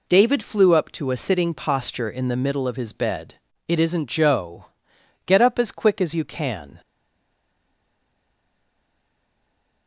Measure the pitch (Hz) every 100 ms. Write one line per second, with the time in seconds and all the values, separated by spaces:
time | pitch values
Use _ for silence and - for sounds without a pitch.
0 | _ 180 214 254 - 208 190 160 - -
1 | 135 127 - 170 170 160 - 135 - -
2 | 113 127 127 123 135 139 127 120 113 -
3 | 113 87 82 - _ _ - 165 165 170
4 | 139 - 151 120 85 87 - _ _ _
5 | _ _ - 196 247 247 240 - 214 202
6 | 170 165 151 - 143 95 71 - _ _
7 | _ _ _ _ _ _ _ _ _ _
8 | _ _ _ _ _ _ _ _ _ _
9 | _ _ _ _ _ _ _ _